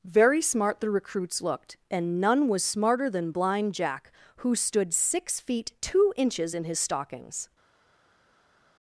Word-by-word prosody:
Very 225 - +6
smart 220 -10 +1
the 220 - -1
recruits 195 -3 -3
looked, 165 -3 -6
and 175 -2 -2
none 240 +9 +4
was 195 -6 +1
smarter 230 +8 +2
than 175 -7 -4
Blind 195 +3 -1
Jack, 165 -7 -4 0.3
who 245 -1 0
stood 200 -4 +1
six 350 +1 +2
feet 240 -3 -5
two 400 +2 +3
inches 175 -11 -1
in 170 -1 -5
his 165 0 -3
stockings. 60 - -4
205 Hz, 140 wpm, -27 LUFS, 175-240 Hz, 0.3 s, Very